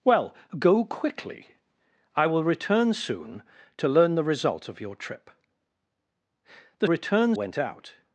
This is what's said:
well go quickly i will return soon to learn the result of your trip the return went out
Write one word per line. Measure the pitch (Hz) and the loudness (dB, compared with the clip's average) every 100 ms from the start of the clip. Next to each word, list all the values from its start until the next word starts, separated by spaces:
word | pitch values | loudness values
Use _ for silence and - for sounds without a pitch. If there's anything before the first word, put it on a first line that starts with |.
well | 254 220 101 - - 147 | 4 2 0 -12 -14 2
go | 175 214 | 4 4
quickly | 226 - 311 - - - - _ _ _ _ _ _ | 0 -4 -6 -6 -14 -16 -20 _ _ _ _ _ _
i | - | -2
will | 156 160 | 0 2
return | 160 160 - 214 233 | 0 -2 0 2 2
soon | 214 - 95 - 101 - - - - | -2 -6 -8 -8 -16 -20 -20 -20 -4
to | 147 | 2
learn | 147 170 | 4 4
the | 165 | 2
result | 151 143 147 82 - | -2 0 -2 -4 -12
of | - | -12
your | 104 | -14
trip | 101 - - - _ _ _ _ _ _ _ _ _ _ _ _ - _ _ | -12 -14 -14 -18 _ _ _ _ _ _ _ _ _ _ _ _ -20 _ _
the | 170 | 0
return | 170 - 208 233 | 0 2 2 2
went | 208 104 156 | 0 -2 -4
out | 131 - - - _ | -6 -8 -20 -20 _